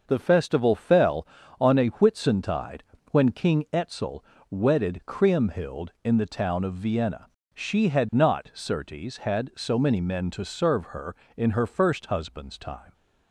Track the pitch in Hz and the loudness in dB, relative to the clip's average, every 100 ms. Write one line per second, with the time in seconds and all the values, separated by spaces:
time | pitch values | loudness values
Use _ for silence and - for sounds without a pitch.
0 | _ 131 - 175 - 147 117 107 - 175 | _ -2 4 2 4 2 2 0 4 4
1 | 104 76 - - - - 131 135 123 - | 4 0 -8 -20 -20 0 4 4 2 4
2 | 214 - 147 101 92 76 - 85 _ - | 2 4 0 0 0 -6 -6 -14 _ -20
3 | _ 147 131 - 180 156 151 165 170 - | _ 2 2 2 2 2 0 -6 -6 -6
4 | 78 69 _ _ _ 98 117 151 92 87 | -8 -8 _ _ _ 0 2 2 0 -4
5 | - - 196 175 107 92 73 69 85 _ | -12 2 2 4 0 -2 -8 -8 -12 _
6 | 117 113 104 - 95 87 95 90 107 113 | 0 0 0 -4 -2 -2 -4 -4 -4 -2
7 | 113 80 - _ _ - - 208 214 139 | -2 -4 -16 _ _ -14 -4 0 0 0
8 | 113 120 151 78 - - - 92 69 76 | 0 2 2 0 -8 -14 -6 -6 -6 -12
9 | 95 - 113 104 123 - - 117 143 107 | -12 -8 -4 -4 -4 -12 -2 0 2 2
10 | 87 92 90 - 98 - 170 123 85 - | 0 -2 -4 -6 -10 -2 0 -2 -4 -12
11 | 76 - _ - 113 104 113 - 185 - | -14 -16 _ -2 -2 0 -2 0 0 0
12 | - 90 76 - 69 - - 69 - _ | -4 -6 -6 -14 -16 -14 -12 -12 -16 _
13 | _ _ _ | _ _ _